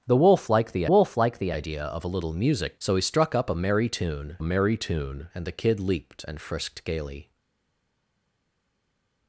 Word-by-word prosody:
The 125 0 +6
Wolf 185 +1 +6
liked 110 0 +3
the - - -1
Wolf 190 -3 +5
liked 115 +1 +2
the 90 -3 -2
idea 75 -1 -6
of 85 +4 -7
a - - -3
little 90 -3 -4
music 125 - -1
so 100 - +1
he 95 - +1
struck 155 +8 +2
up 120 - 0
a 90 - 0
merry 105 +6 +1
tune 75 0 -5
merry 95 +6 +1
tune 70 0 -5
and 90 -2 -9
the - - -6
Kid 115 -3 0
leaped 95 -4 -4
and 75 -1 -11
frisked - - -7
gaily. 70 -2 -7
95 Hz, 180 wpm, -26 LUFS, 80-115 Hz, -, The